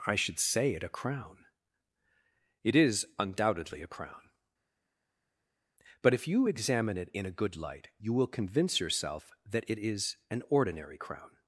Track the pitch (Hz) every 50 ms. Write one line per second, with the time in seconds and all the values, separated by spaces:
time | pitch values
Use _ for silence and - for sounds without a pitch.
0 | - - 104 98 - - 85 - - - - 113 127 139 92 80 87 85 - -
1 | - 123 143 135 - - - - - _ _ _ _ _ _ _ _ _ _ _
2 | _ _ _ _ _ _ _ _ _ _ _ _ _ 107 110 151 165 127 107 98
3 | - - _ - 104 98 92 107 107 110 101 85 80 - 78 73 80 - - -
4 | 78 71 - - - - _ _ _ _ _ _ _ _ _ _ _ _ _ _
5 | _ _ _ _ _ _ _ _ _ _ _ _ _ _ _ _ _ - - _
6 | - 127 123 120 - 160 185 247 269 226 170 110 107 143 127 117 113 107 98 90
7 | 90 - - 98 98 95 87 - 110 101 85 80 80 73 69 76 - - _ _
8 | 101 110 117 127 127 123 - - 104 92 101 147 175 180 - - 92 80 - -
9 | - 73 76 78 - - - _ _ 104 104 113 - - 110 107 104 110 107 98
10 | 101 - - _ _ _ 110 123 - - 143 143 131 95 82 78 76 - - -
11 | - - 76 - - - _ _ _